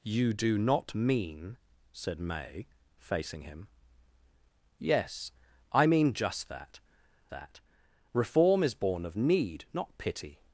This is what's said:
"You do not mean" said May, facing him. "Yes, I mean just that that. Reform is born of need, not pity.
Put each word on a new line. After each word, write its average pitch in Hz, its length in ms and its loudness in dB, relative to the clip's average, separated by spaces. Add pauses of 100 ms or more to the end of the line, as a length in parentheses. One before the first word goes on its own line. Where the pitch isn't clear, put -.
"You 117 300 0
do 110 240 0
not 117 380 0
mean" 107 640 -2 (360)
said 82 260 -8
May, 80 480 -8 (300)
facing 80 440 -6
him. 76 260 -14 (1120)
"Yes, - 520 -2 (400)
I 143 160 6
mean 156 260 4
just - 360 -4
that 69 300 -10 (520)
that. - 300 -14 (540)
Reform 170 500 6
is 123 100 0
born 90 320 -2
of 85 100 -8
need, 127 580 0
not 175 240 -8
pity. - 420 -6 (140)